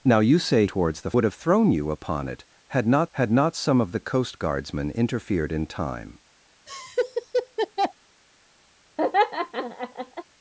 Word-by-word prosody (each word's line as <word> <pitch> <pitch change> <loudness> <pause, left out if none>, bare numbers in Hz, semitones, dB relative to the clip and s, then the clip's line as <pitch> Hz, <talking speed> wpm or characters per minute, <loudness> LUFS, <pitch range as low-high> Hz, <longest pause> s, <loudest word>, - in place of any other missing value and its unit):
Now 120 -5 +6
you 120 +10 +6
say 110 -10 +4
towards 85 -5 -1
the - - -6
would 120 0 +4
have 110 -4 +2
thrown 195 - +4
you 75 0 0
upon 70 -3 -4
it 60 - -11 0.2
had - - 0
not 150 +7 +4
had 125 -5 0
not 145 +7 +4
some 140 -6 +3
of 110 -7 0
the - - -3
coast 130 -2 -2
guardsmen 75 0 -3
interfered 110 - -1
in 80 -1 -3
time. - - -8
110 Hz, 135 wpm, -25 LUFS, -, 0.2 s, Now